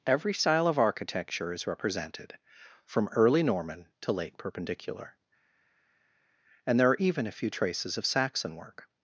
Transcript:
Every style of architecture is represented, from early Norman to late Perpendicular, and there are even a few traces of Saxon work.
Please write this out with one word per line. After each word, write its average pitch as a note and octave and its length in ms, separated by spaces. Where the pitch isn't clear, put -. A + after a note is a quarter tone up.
Every D#3 260
style E3 340
of D3+ 120
architecture F2+ 720
is - 140
represented, F#2 720
from G#2+ 240
early B2 340
Norman F2 460
to - 100
late F2 240
Perpendicular, - 800
and B2 140
there B2+ 100
are C3 100
even D#3+ 280
a G2+ 60
few A2+ 160
traces - 480
of - 100
Saxon C3 480
work. D#2+ 360